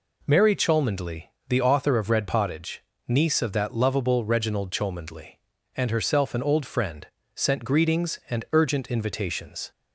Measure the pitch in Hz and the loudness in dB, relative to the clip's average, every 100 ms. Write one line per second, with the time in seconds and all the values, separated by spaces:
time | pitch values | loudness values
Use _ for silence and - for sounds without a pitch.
0 | _ _ - 151 214 196 - 156 131 95 | _ _ 2 4 4 2 2 2 2 -2
1 | 87 82 - _ _ 127 123 139 151 120 | -4 -6 -12 _ _ 2 4 2 2 0
2 | 98 110 104 113 98 80 - - _ _ | 2 0 2 0 0 -4 -12 -16 _ _
3 | - 123 160 - 113 104 104 117 131 135 | 0 2 2 0 -2 -2 -2 0 0 2
4 | 123 123 107 117 110 104 95 - 101 87 | 0 0 2 0 0 -2 -4 -4 -4 -4
5 | 80 82 - _ _ _ _ - 123 113 | -8 -12 -16 _ _ _ _ -4 0 0
6 | - 147 139 123 143 151 151 - 95 76 | 0 0 0 -2 0 0 0 -2 -2 -6
7 | - _ _ - - 139 117 147 160 165 | -16 _ _ -4 -2 -2 0 2 4 2
8 | 170 - - 113 - 156 151 143 - 120 | -2 -6 -6 -6 2 2 2 0 0 -2
9 | 107 - 95 - 85 90 - _ _ | -2 -2 -4 -4 -10 -12 -14 _ _